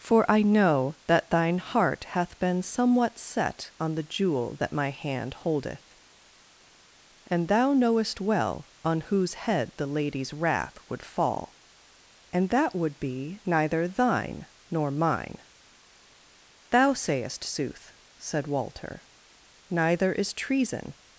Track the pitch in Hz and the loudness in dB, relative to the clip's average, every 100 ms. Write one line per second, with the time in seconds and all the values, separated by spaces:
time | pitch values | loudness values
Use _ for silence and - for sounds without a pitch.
0 | - 226 - 214 208 214 190 143 131 - | 4 4 6 4 6 6 6 4 0 -4
1 | - 165 - 170 165 180 - 240 165 - | 2 2 4 0 2 -2 0 2 2 0
2 | - 185 175 - 180 180 - - 247 247 | -4 -4 -4 -2 -2 0 -2 0 4 4
3 | 233 - - - 165 - - - 160 160 | 2 -2 -6 -2 -2 -4 -16 -6 -4 -4
4 | 156 - 190 135 120 - - 151 139 135 | -4 0 0 0 -2 -4 -4 -2 -4 -4
5 | 151 131 117 - 170 151 - - - - | -6 -4 -6 -6 -2 -2 -4 -12 -16 -20
6 | - - - - - - - - - - | -20 -20 -20 -20 -20 -20 -20 -20 -20 -20
7 | - - - 175 170 214 262 285 240 226 | -20 -20 -2 -2 2 2 4 4 4 2
8 | 214 - 196 202 107 71 - - 165 160 | 0 -4 0 0 0 -4 -12 -6 -2 -2
9 | - 196 180 - - 180 113 - 139 151 | 0 0 0 -2 -2 0 -2 -4 -4 -2
10 | 147 135 131 147 165 113 62 - - - | -2 -4 -8 -2 0 0 -2 -10 -12 -12
11 | - - 143 - - - - - - - | -8 -2 0 -2 -8 -18 -20 -20 -20 -20
12 | - - - 180 185 247 311 185 160 147 | -20 -20 -4 -2 2 2 0 0 -4 -2
13 | 139 127 143 202 - 165 156 160 175 190 | -6 -6 -8 -8 0 2 2 0 -2 0
14 | 247 139 - - - - - 165 147 143 | 0 0 -4 -10 -14 -20 -6 -2 -2 0
15 | 160 110 - - - - - - - - | 0 0 -6 -14 -20 -20 -20 -20 -20 -20
16 | - - - - - - - 240 277 269 | -20 -20 -20 -20 -20 -20 0 4 4 2
17 | - 135 107 - - - 135 - - - | -2 -2 -4 -8 -8 -4 -6 -8 -20 -20
18 | - - - 156 139 139 113 - - - | -20 -16 -6 -6 -2 -4 -6 -10 -14 -14
19 | - - - - - - - 170 165 175 | -18 -20 -20 -20 -20 -20 -4 0 2 2
20 | 185 - 202 - - 269 247 - - - | 2 0 -4 -6 -2 0 0 -2 -10 -16
21 | - | -20